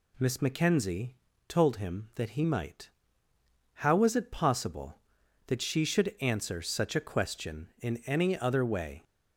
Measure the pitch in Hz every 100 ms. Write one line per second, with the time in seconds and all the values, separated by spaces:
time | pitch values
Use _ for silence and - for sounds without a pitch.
0 | _ - 127 - 131 131 170 165 98 87
1 | 123 _ _ _ _ 170 156 107 95 92
2 | 110 - 117 143 165 127 76 - - _
3 | _ _ _ _ _ _ _ - 147 175
4 | 226 233 - - 151 123 - 71 69 -
5 | _ _ _ _ - 123 - 160 156 -
6 | 190 - 131 107 - 87 82 - 107 156
7 | - - 95 - - 78 85 _ 120 117
8 | - 147 180 185 123 131 120 98 78 71
9 | _ _ _